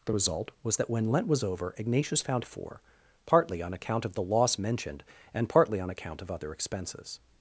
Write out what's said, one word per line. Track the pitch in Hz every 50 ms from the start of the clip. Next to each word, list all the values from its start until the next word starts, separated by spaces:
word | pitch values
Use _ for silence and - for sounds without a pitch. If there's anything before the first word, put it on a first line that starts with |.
| _
The | -
result | 110 104 95 95 80 82 110 - - _ -
was | 117 107
that | - 123 -
when | 117 113 110 110
Lent | 123 165 -
was | 190 151 131 120
over | 98 92 85 90 90 -
Ignatius | - 104 120 117 135 147 - 151 151
found | - - 131 123 113
for, | - - - - - - - _ _ _ _ _ _ _ _ _
partly | - - 170 165 - 95 85
on | 85 87
account | 92 92 - - 113 117 113
of | 104 90
the | -
loss | 92 90 104 113 123 120 -
mentioned, | - 95 110 120 120 - - 71 69 - - - - - - -
and | 110 117
partly | 110 - - - - 110 95
on | 92 90
account | 87 - - 85 78 78
of | 98 85
other | 90 80 76 76
expenses. | 78 - - - 110 95 90 - - - - - - - _ _ _ _